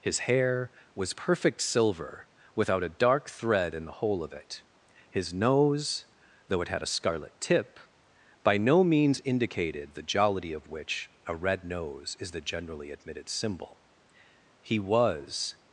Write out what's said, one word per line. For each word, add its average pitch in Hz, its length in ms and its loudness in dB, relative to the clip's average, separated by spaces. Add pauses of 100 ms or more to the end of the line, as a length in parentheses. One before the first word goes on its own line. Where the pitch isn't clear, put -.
His - 180 -2
hair 127 520 0 (240)
was 95 180 -4
perfect - 500 0
silver, 95 680 0 (260)
without 98 280 2
a 82 120 -6
dark 131 340 4
thread 98 460 0
in 80 100 -8
the - 140 -14
whole 101 240 -2
of 73 80 -8
it; - 320 -14 (480)
his 87 220 -4
nose, 143 720 2 (420)
though 92 140 0
it 85 80 -6
had 92 120 -2
a - 120 -6
scarlet - 480 -4
tip, - 400 0 (640)
by 104 120 6
no 143 280 6
means 151 340 4
indicated 85 760 -2
the 76 140 -12
jollity 98 440 2
of 76 160 -10
which - 420 -8 (160)
a 85 80 -4
red 90 300 -2
nose 76 560 -8
is 92 100 -8
the 85 80 -8
generally 78 520 -8
admitted 76 360 -14
symbol. - 540 -8 (800)
He 110 180 -2
was 98 760 0 (160)